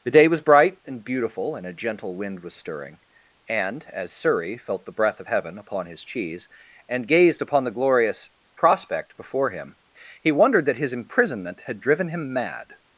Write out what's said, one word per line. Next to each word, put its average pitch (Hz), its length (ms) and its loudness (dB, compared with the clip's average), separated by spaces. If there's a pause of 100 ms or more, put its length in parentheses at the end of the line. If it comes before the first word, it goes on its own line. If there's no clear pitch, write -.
The 123 80 -2
day 151 160 10
was 160 140 0
bright 151 440 6
and 123 180 -12
beautiful, 123 520 -6
and 95 100 -12
a 90 80 -10
gentle 104 420 -8
wind 98 240 -8
was 85 160 -14
stirring; 76 420 -12 (500)
and 110 460 -4
as 92 180 -8
Surrey 107 460 -2
felt - 280 -8
the 95 60 -14
breath 107 280 0
of 92 100 -16
heaven 95 320 -4
upon 95 280 -8
his 85 180 -10
cheese, 87 440 -8 (380)
and 123 200 -6
gazed 165 360 4
upon 135 220 0
the 123 80 -2
glorious. 120 580 0 (240)
prospect 165 600 0
before 131 340 -2
him, 73 260 -12 (440)
he 160 100 2
wondered 185 360 4
that 131 100 0
his 127 160 -4
imprisonment 117 720 -4
had 110 180 -10
driven 156 280 0
him 156 240 -8
mad. 110 420 -8 (220)